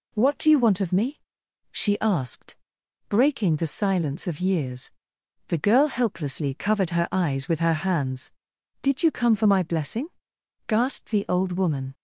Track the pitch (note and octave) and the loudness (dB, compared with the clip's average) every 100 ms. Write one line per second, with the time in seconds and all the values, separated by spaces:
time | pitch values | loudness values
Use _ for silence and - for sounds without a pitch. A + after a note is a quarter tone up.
0 | _ - B3+ - D#4 D4+ A#3 F#3 F3+ F3+ | _ 0 0 2 4 4 4 2 2 0
1 | B3 - _ _ _ _ _ - - G3+ | 0 -6 _ _ _ _ _ -4 -2 0
2 | A3 E3+ B2+ - - - _ _ _ _ | 0 0 -2 -10 -14 -20 _ _ _ _
3 | _ G#3 C#4+ - F#3 D3+ D#3+ - G3+ F#3 | _ 2 2 2 0 0 -2 -2 0 0
4 | D#3 C#3+ - D3+ F#3 F#3 C3 B2 - _ | -2 -4 -6 -4 -2 0 -2 -6 -10 _
5 | _ _ _ _ - D#3+ G3+ A#3+ D4 A#3 | _ _ _ _ -6 -2 2 2 2 0
6 | A#3 - C#3+ - C#3+ C3+ G3+ G#3 F3+ E3+ | -4 -2 -6 -2 -4 -2 -2 0 0 0
7 | E3+ F#3+ E3 C3+ - D#3+ E3 D#3 F#3+ E3+ | 0 0 0 -2 -2 0 2 0 0 -2
8 | C3 C3 - _ _ _ _ _ C#4 C4 | -2 -6 -10 _ _ _ _ _ -2 0
9 | E4 - A#3+ A3 G#3 F#3+ F3 E3 D3 A3+ | 0 2 0 2 4 2 0 -2 -2 -4
10 | D#4 _ _ _ _ _ - G#3+ C4 - | -6 _ _ _ _ _ -2 0 0 -4
11 | - G#3 - F3+ F#3 F3+ F#3 C#3 C3+ - | -2 -2 0 0 0 0 0 0 -6 -8